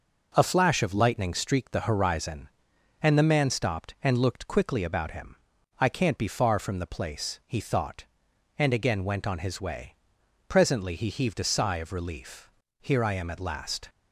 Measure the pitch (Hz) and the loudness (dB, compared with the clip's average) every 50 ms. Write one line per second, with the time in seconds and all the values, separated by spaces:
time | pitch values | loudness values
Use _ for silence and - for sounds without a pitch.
0 | _ _ _ _ _ _ _ - 135 - - 180 185 175 135 - - 87 92 104 | _ _ _ _ _ _ _ 2 2 4 4 4 4 4 4 2 0 0 2 4
1 | 117 123 117 - 95 90 85 - - - 139 135 - _ - 101 - - 110 98 | 4 4 4 0 -2 -2 -2 -4 0 0 0 0 0 _ -6 -2 0 0 2 2
2 | 98 90 85 80 - - 78 73 69 - _ _ _ _ _ _ _ _ _ _ | 2 2 0 -2 -4 -6 -10 -12 -14 -18 _ _ _ _ _ _ _ _ _ _
3 | - 156 147 147 156 160 156 151 143 131 - - - 98 82 80 - - - _ | 2 4 6 6 6 6 4 4 2 2 0 -2 -2 -2 -4 -4 -8 -12 -18 _
4 | - 139 123 120 131 127 - - - - - 208 190 - 139 110 87 82 90 87 | 0 2 2 4 2 2 0 -2 -14 0 0 0 2 2 -2 -2 -2 -2 -2 -2
5 | 82 76 - 78 - - - _ _ _ _ _ _ _ _ - 131 127 - - | -4 -4 -8 -12 -14 -14 -20 _ _ _ _ _ _ _ _ 0 0 0 2 2
6 | 185 170 123 - 117 90 - - 131 117 107 95 - - 101 90 85 - - - | 0 0 2 0 -4 -6 0 0 2 2 2 0 -2 -4 -4 -4 -4 -6 -6 -6
7 | 101 80 73 - - - - - _ _ - 107 - - - 90 80 71 - - | -6 -6 -6 -8 -8 -8 -8 -12 _ _ -6 -6 -4 0 -2 -2 -2 -2 -10 -16
8 | - _ _ _ _ _ _ _ _ _ _ - 151 139 123 113 101 127 110 98 | -20 _ _ _ _ _ _ _ _ _ _ -2 0 0 0 2 0 0 0 0
9 | 92 98 101 98 - 107 92 80 - 95 - - 101 87 73 60 64 - _ _ | -2 -2 -2 -2 -2 -4 -4 -4 -4 -6 -6 -6 -6 -6 -6 -8 -12 -16 _ _
10 | _ _ _ _ _ _ _ _ _ _ - 190 180 - 147 110 92 92 85 - | _ _ _ _ _ _ _ _ _ _ 4 4 6 6 2 -2 -2 -6 -4 -4
11 | 117 104 - - 135 113 - - - - - - 120 101 90 82 80 - 95 90 | -4 -4 -2 0 -2 -2 -2 -2 -2 -2 0 0 0 0 -2 -4 -6 -6 -6 -6
12 | 87 87 80 67 - - - - - _ _ _ _ _ _ _ _ - 143 123 | -4 -6 -8 -10 -12 -16 -20 -20 -20 _ _ _ _ _ _ _ _ 0 0 2
13 | 117 107 98 92 85 85 80 - 92 85 78 69 - - - - - - _ _ | 2 0 -2 -2 -4 -6 -6 -6 -6 -6 -6 -6 -6 -8 -8 -8 -10 -16 _ _
14 | _ _ | _ _